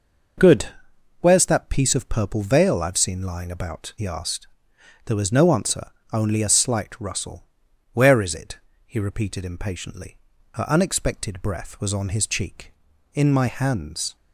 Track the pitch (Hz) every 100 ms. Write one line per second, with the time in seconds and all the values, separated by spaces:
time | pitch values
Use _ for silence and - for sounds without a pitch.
0 | _ _ _ - 185 127 - - - -
1 | _ _ 175 180 - 160 - - 135 135
2 | - - 101 110 98 135 190 107 82 98
3 | - 92 92 87 87 90 90 80 - -
4 | 101 82 82 - - _ _ _ - -
5 | - 104 98 123 175 123 - - - _
6 | _ 113 107 110 104 - - 113 90 -
7 | 101 - 85 87 _ _ _ _ _ 117
8 | 131 123 92 82 - - _ _ _ 117
9 | 101 - 104 - 90 87 104 90 - -
10 | - _ _ _ _ - 104 156 190 -
11 | 135 - - 92 107 - - - 104 101
12 | 98 107 - - 87 - - _ _ _
13 | _ - 147 139 123 - 135 113 73 78
14 | - - _